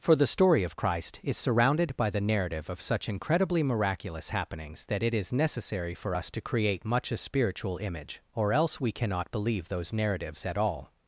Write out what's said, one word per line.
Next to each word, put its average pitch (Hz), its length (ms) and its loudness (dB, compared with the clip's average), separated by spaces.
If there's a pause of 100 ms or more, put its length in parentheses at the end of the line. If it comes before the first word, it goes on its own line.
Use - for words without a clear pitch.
For 165 140 6
the 139 100 4
story 165 380 6
of 87 120 -2
Christ 87 460 -2
is 135 160 -2
surrounded 135 580 2
by 110 140 2
the 101 100 -2
narrative 95 520 0
of 90 100 -8
such - 260 -2
incredibly 165 540 0
miraculous 101 680 0
happenings 80 560 -6
that 98 180 -2
it 113 100 2
is 104 180 0
necessary 110 640 -2
for 92 220 -4
us - 180 -2
to - 80 -4
create 104 460 0
much 120 260 0
a 120 60 -2
spiritual 104 640 -2
image, 85 420 -6 (120)
or 107 200 2
else 123 260 0
we 120 140 0
cannot 95 360 -2
believe 107 380 -2
those 90 240 -4
narratives 98 540 -2
at 90 120 -2
all. 87 360 -2 (140)